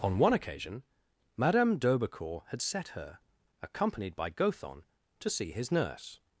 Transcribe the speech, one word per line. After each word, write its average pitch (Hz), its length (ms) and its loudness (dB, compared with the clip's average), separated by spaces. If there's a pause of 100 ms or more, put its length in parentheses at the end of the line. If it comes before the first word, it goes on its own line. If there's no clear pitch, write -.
On 95 160 2
one 180 160 6
occasion, 87 480 -4 (560)
Madame 214 400 4
d'Aubecourt 110 720 0
had - 160 -6
set - 280 -4
her, 78 300 -10 (420)
accompanied 107 540 -2
by 82 140 -2
Gothon, 82 540 -2 (360)
to - 100 -4
see 85 200 -4
his 117 220 -4
nurse. 107 480 -2 (200)